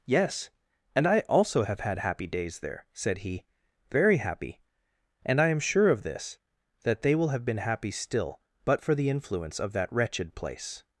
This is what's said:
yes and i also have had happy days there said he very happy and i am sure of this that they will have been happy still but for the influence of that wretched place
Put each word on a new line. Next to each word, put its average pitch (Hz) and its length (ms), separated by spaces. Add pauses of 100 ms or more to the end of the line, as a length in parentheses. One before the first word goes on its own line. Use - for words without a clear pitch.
yes 165 440 (460)
and 151 120
i 208 120 (100)
also 151 340
have 101 180
had 98 180
happy 92 280
days 85 320
there - 340
said 98 260
he 95 260 (460)
very 185 260
happy 92 440 (640)
and 131 140
i 160 100
am 156 100
sure 196 300
of 120 140
this - 360 (440)
that 113 180
they 143 140
will 160 140
have 127 160
been 117 120
happy 110 340
still - 480 (260)
but - 160
for 156 140
the 139 140
influence 95 500
of 98 140
that 92 180
wretched 107 440
place - 480 (160)